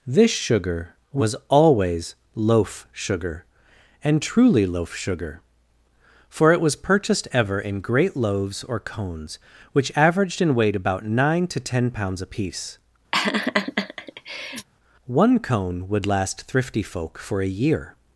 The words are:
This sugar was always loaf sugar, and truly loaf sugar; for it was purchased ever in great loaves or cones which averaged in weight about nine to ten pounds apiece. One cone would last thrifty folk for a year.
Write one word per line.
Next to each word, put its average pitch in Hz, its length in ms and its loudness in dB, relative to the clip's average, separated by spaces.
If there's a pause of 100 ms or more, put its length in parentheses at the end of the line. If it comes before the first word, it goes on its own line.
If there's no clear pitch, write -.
This 202 240 4
sugar 87 640 -2 (180)
was 110 220 0 (120)
always 104 680 4 (180)
loaf 110 600 2
sugar, 87 520 -6 (580)
and 151 200 2
truly 208 420 4
loaf 87 300 -4
sugar; 80 480 -8 (840)
for 160 240 4
it 165 80 2
was 160 160 0
purchased - 560 0
ever 101 260 2
in 101 220 -4
great 139 340 0
loaves 101 480 -2
or 117 160 -6
cones 82 600 -8 (340)
which 135 240 2
averaged 170 440 2
in 156 140 4
weight 107 220 2
about 95 280 -2
nine 151 440 0
to 147 100 -6
ten 123 320 -2
pounds 95 300 -6
apiece. - 580 -10 (2250)
One 208 340 4
cone 92 480 -2
would 101 180 0
last 98 360 0
thrifty 127 420 -2
folk - 340 -8
for 101 220 -4
a 98 80 0
year. 98 480 -2 (200)